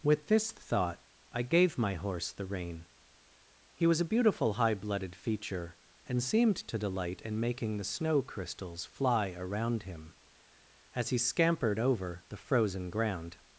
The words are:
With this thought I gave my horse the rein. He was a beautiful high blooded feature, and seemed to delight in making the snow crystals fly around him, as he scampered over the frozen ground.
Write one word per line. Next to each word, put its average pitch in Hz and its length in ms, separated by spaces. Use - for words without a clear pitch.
With 147 260
this 220 220
thought 92 480
I 120 120
gave 165 340
my 104 160
horse 90 380
the 95 160
rein. 87 400
He 170 100
was 165 160
a 170 40
beautiful 196 480
high 110 240
blooded 98 380
feature, 90 640
and 123 160
seemed 220 320
to - 240
delight 95 440
in 107 160
making 113 400
the 101 60
snow 160 360
crystals 87 640
fly 113 500
around 104 480
him, 82 300
as 123 140
he 127 80
scampered 147 600
over 95 500
the 104 80
frozen 95 540
ground. 92 460